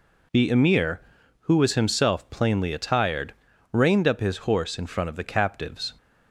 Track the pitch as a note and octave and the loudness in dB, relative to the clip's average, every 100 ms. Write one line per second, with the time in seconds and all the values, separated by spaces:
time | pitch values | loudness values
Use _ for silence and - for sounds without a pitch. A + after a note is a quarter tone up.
0 | _ _ _ B2 A#2+ B2 D#3 F3 E2 E2+ | _ _ _ 0 2 4 4 2 0 -6
1 | - _ _ _ - D#3+ C3+ - G#2+ - | -14 _ _ _ 0 2 4 2 0 2
2 | C3 F2+ - - A2+ G2+ F2+ D2+ - B2+ | 0 0 -8 -2 0 0 -2 -6 -2 -2
3 | G2+ D2+ C#2 - _ _ _ A2+ C#3+ G3+ | 0 -4 -8 -12 _ _ _ 2 4 4
4 | D#3 A#2 G2+ F#2 - G2+ D#2+ - E2+ - | 2 0 -2 -2 -2 -2 -2 -8 -6 -4
5 | E2+ D#2+ F2 G#2+ G2+ - D#2+ - - - | -6 -6 -4 -2 -2 -4 -12 -10 -12 -12
6 | _ _ _ | _ _ _